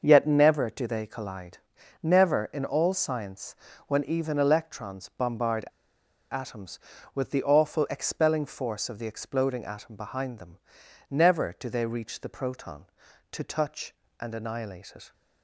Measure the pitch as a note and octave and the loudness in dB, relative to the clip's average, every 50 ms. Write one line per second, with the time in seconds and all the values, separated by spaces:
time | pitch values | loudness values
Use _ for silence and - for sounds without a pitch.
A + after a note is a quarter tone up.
0 | - C#3+ D3+ C#3+ - D3+ D3 D3 D3 D#3 D3+ D3+ B2+ A2 - - B2+ A2 A#2 A2 | 8 10 8 8 8 6 6 8 8 6 6 4 -2 -2 -2 -6 -4 -4 -4 -6
1 | A2 G#2 - - G#2+ G2+ F#2+ F#2 F2+ F2 - - _ _ _ _ - - _ _ | -6 -6 -8 -8 -8 -6 -8 -10 -12 -14 -18 -20 _ _ _ _ -20 -20 _ _
2 | - D#3+ F3+ F#3 F#3+ F3 D#3 A2 G#2+ - - C#3+ C3+ - C3+ D#3 E3 F3+ F#3+ - | 0 4 6 6 6 6 4 -2 -2 -2 -6 -6 -4 -2 0 0 0 0 0 -2
3 | - - C3 A#2+ G#2 G2 F#2+ - - - - _ - - - - _ _ C#3+ C#3+ | -4 -4 -4 -6 -6 -8 -10 -14 -16 -18 -18 _ -20 -20 -20 -20 _ _ 0 0
4 | C#3+ - E3 E3 D#3+ D#3 D3 C#3+ C#3+ C#3 D3+ E3 - _ - - A#2+ G2+ F#2+ F#2 | 0 0 -2 -2 -2 -2 0 2 4 4 4 4 2 _ -14 -12 -10 -10 -10 -12
5 | - - _ - B2+ B2 A#2+ A2 A#2+ A#2 A2+ A2 - - _ _ _ _ _ _ | -14 -18 _ -2 -2 -2 0 -2 -2 0 0 -2 -4 -8 _ _ _ _ _ _
6 | _ _ _ _ _ _ A#2+ C3+ C3 - - A2 F#2+ F2+ - - _ - - - | _ _ _ _ _ _ -8 -8 -8 -8 -12 -14 -12 -14 -14 -20 _ -20 -20 -20
7 | - - _ C3+ C3 - - C3+ - C#3 C#3+ D3+ D#3 - - E3 C#3+ - C#3+ - | -20 -8 _ -4 -4 0 -2 -2 2 6 6 4 4 4 0 -2 0 0 -2 -6
8 | - - - _ D#3+ D#3 D#3+ D#3 D3 - - - C3+ A#2 G#2+ G2+ - - A2 G#2 | -6 -8 0 _ 2 2 2 0 -4 -6 -6 -6 -4 -4 -4 -6 -6 -10 -8 -6
9 | A#2 A2 - - - _ - C3 C3 C3+ B2+ B2 C#2 D2+ G#2 G#2+ - - A2 - | -8 -8 -8 -10 -14 _ 0 0 0 0 0 -4 -8 -8 -10 -10 -12 -16 -12 -12
10 | G#2+ - - C3 C3+ C3 A#2+ G#2+ F2+ F2 E2+ _ _ _ _ - - - - - | -12 -8 -6 -6 -6 -6 -8 -12 -16 -18 -18 _ _ _ _ -20 -20 -20 -20 -20
11 | _ _ C#3 C#3+ E3 F3+ F3+ E3 A#2 F2 - _ - A#2+ G#2+ A#2+ A#2 A2+ A#2 A#2+ | _ _ 2 6 6 6 6 4 -2 -4 -4 _ -8 -4 -2 -2 -2 -2 -4 -6
12 | A2 - - - - B2 - - C3+ B2+ B2+ - - - D2+ D2 F2 _ _ _ | -6 -8 -12 -12 -12 -12 -8 -6 -6 -6 -6 -6 -12 -14 -14 -14 -16 _ _ _
13 | _ - - _ _ _ - - C#3+ - - - D3+ C#3 _ - - - _ _ | _ -20 -20 _ _ _ -10 -10 -10 -6 -2 -4 -4 -4 _ -14 -16 -16 _ _
14 | _ _ _ _ A#2 A#2 A2 A2+ G#2+ A2+ A2+ A#2 A2+ G#2 F#2 F2 - - - - | _ _ _ _ -10 -8 -8 -8 -6 -6 -6 -6 -8 -8 -10 -12 -16 -18 -20 -20
15 | - - _ _ _ _ _ _ | -20 -20 _ _ _ _ _ _